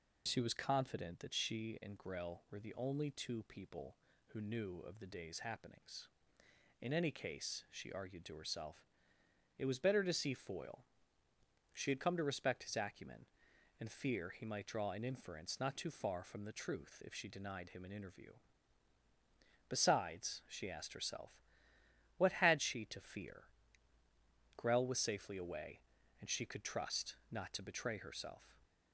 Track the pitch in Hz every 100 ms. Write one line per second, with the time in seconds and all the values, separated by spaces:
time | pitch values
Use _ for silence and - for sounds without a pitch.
0 | _ _ - - 117 - - 139 131 -
1 | 85 87 - - - 113 113 - 104 101
2 | 92 92 87 - - 104 107 - 131 139
3 | 147 - - 120 - - 92 82 67 -
4 | _ _ _ 110 104 113 101 90 - 101
5 | 95 92 82 80 113 107 - - - -
6 | - _ _ - - - - _ 120 156
7 | 170 - 92 71 - - - - - 95
8 | 95 95 82 78 80 - 78 - _ _
9 | _ _ _ _ _ - 135 131 190 208
10 | 185 - 147 127 - 90 60 - - _
11 | _ _ _ _ _ _ _ - - 131
12 | 180 175 143 - 135 120 - 117 104 -
13 | 71 58 - _ - - - _ 113 -
14 | 139 110 85 - 110 104 - 110 101 95
15 | 123 127 - 80 87 - 135 - 170 -
16 | 104 90 - 107 104 - - 92 69 -
17 | - - 101 95 98 95 87 92 90 101
18 | 95 - - - - _ _ _ _ _
19 | _ _ _ _ - - _ 127 - 143
20 | 90 110 - - - - 101 80 - -
21 | - - - - _ - - - - -
22 | - - 185 - 175 156 - 117 110 101
23 | - 107 67 50 - - - - _ -
24 | _ _ - - - - 117 120 127 123
25 | - 104 - 98 87 78 76 - - _
26 | - - 104 - 113 107 - - - -
27 | - - - 113 92 - 98 - 120 107
28 | - - - - - - - _ _